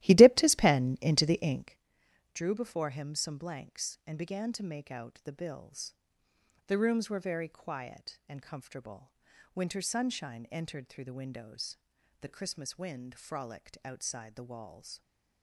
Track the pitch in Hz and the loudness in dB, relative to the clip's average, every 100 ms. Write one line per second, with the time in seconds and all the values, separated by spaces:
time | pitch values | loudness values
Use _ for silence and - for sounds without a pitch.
0 | - 185 247 - 311 - 180 139 127 131 | 8 12 12 12 2 6 6 6 2 0
1 | - 151 156 170 160 127 - - _ _ | 2 2 4 2 0 -4 -8 -20 _ _
2 | _ _ _ - 170 214 233 170 151 135 | _ _ _ -6 -4 -2 -4 -4 -4 -6
3 | 143 151 - 143 170 143 - - - - | -8 -6 -6 -8 -8 -10 -12 -10 -10 -10
4 | - 156 170 196 226 226 196 147 - 127 | -12 -8 -6 -6 -6 -6 -8 -8 -10 -10
5 | 117 - - 139 170 131 - - - _ | -12 -14 -16 -10 -10 -10 -14 -14 -14 _
6 | _ _ _ _ _ _ - 196 226 233 | _ _ _ _ _ _ -4 0 0 0
7 | 208 202 185 165 165 - - 143 123 - | -2 -6 -4 -6 -8 -12 -10 -10 -10 -14
8 | - - - 139 - 143 - 135 120 98 | -18 -20 -16 -16 -12 -14 -12 -16 -14 -16
9 | - _ _ - - - 180 202 185 233 | -18 _ _ -20 -12 -6 -4 -4 -4 -2
10 | 254 - 143 117 117 165 165 147 131 - | -2 -4 -10 -12 -10 -8 -8 -10 -12 -14
11 | 131 127 131 120 110 113 - - _ _ | -12 -10 -10 -12 -14 -12 -12 -12 _ _
12 | _ _ 135 - 190 - 135 - 180 131 | _ _ -16 -10 -10 -8 -12 -10 -10 -10
13 | 127 - - 151 123 104 - - 135 127 | -14 -16 -10 -8 -8 -12 -18 -16 -14 -10
14 | - 123 110 113 123 117 104 90 - - | -10 -10 -14 -16 -14 -14 -14 -18 -18 -18
15 | _ _ _ _ | _ _ _ _